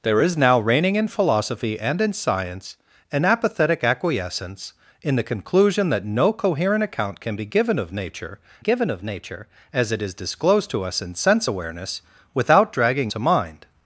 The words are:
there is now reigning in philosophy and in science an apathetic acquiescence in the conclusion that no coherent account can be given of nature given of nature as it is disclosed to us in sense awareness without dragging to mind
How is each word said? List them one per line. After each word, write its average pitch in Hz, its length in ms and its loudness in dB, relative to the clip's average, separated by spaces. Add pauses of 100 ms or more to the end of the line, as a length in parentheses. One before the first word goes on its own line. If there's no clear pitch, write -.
there 110 180 2
is 175 140 2
now 127 240 6
reigning 143 360 2
in 214 120 0
philosophy 110 720 0
and 135 220 -2
in 107 120 0
science 92 640 -4 (340)
an 143 120 0
apathetic 180 600 0
acquiescence 98 920 -2 (280)
in 139 140 0
the 117 80 2
conclusion 185 640 2
that 101 160 0
no 123 280 2
coherent 190 500 0
account 104 360 -4
can 107 160 -4
be 104 100 -6
given 208 320 0
of 87 140 -4
nature 92 480 -8 (200)
given 240 300 0
of 95 140 -4
nature 98 460 -10 (260)
as 120 180 0
it 107 100 -2
is 95 140 -6
disclosed 180 560 0
to 101 120 -2
us 92 180 -4
in 90 140 -10
sense 214 340 2
awareness 87 540 -6 (320)
without 165 400 4
dragging 123 380 0
to 104 100 -6
mind 107 480 -2 (180)